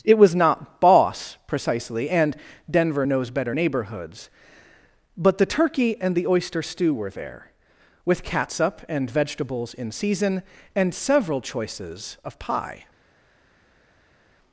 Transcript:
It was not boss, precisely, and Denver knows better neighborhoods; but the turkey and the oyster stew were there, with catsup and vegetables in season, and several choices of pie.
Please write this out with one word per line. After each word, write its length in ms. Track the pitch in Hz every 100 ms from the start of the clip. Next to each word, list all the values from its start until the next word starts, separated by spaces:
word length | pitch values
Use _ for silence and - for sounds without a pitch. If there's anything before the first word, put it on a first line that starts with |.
It 140 | 220 220
was 160 | 196
not 460 | 175 165 - 147 _
boss, 580 | 175 180 98 - - - -
precisely, 600 | 139 - 117 - 113 139
and 260 | 175 151 - - - -
Denver 360 | 165 165 143
knows 260 | 135 135 123
better 240 | 131 120
neighborhoods; 800 | 135 170 135 98 107 85 92 - _ - - - _ _ _ _ -
but 220 | 180 190
the 80 | 196
turkey 520 | - 320 - 240 220
and 160 | 185
the 120 | 175 175
oyster 340 | 180 175 165
stew 320 | 156 - 170
were 160 | 127 101
there, 400 | 92 71 62 - _ _ _ _ _
with 180 | - 180
catsup 640 | - 165 123 - 165 - -
and 220 | 147 127
vegetables 640 | 139 143 - 131 127 117
in 180 | - 117
season, 520 | - 208 185 202 190 - - -
and 180 | 202 185
several 480 | 170 - 285 175 135
choices 800 | - 127 110 - 90 90 - -
of 140 | - -
pie. 480 | - 240 78 50 - _ _ _ _ _ _ _ _ _ _ _ _ _ _ _ _